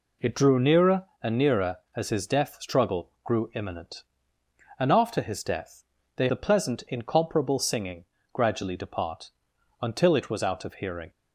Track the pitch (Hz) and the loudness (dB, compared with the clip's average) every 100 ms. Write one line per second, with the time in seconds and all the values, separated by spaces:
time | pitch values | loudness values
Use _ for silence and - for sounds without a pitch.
0 | _ _ 123 - 139 127 131 165 185 190 | _ _ -4 4 4 6 4 6 6 2
1 | - _ 117 117 143 110 90 92 _ - | -2 _ -4 2 2 2 0 -4 _ -8
2 | 104 107 92 135 147 - - 135 104 92 | -4 -4 0 0 -2 -8 -2 0 2 -2
3 | - _ - 117 113 117 101 85 82 - | -6 _ -2 -2 0 -6 -8 -10 -14 -20
4 | _ _ _ _ _ _ _ - 131 196 | _ _ _ _ _ _ _ -4 2 4
5 | 226 - 113 101 - 82 - - _ _ | 2 -2 -4 -6 -4 -6 -6 -20 _ _
6 | _ - 131 123 - 202 147 117 - 123 | _ -2 -2 0 2 0 0 -8 -8 -10
7 | 113 160 165 160 139 135 - 123 95 87 | 0 0 2 -2 0 -2 -2 -4 -6 -12
8 | _ _ _ - 117 - 95 90 95 - | _ _ _ 0 0 0 -6 -6 -6 -6
9 | 85 82 - _ _ _ _ _ 117 - | -6 -8 -18 _ _ _ _ _ -6 2
10 | 175 143 - 104 101 92 - - 95 87 | 4 4 0 -4 -2 -4 -8 -8 -8 -8
11 | 82 _ _ | -12 _ _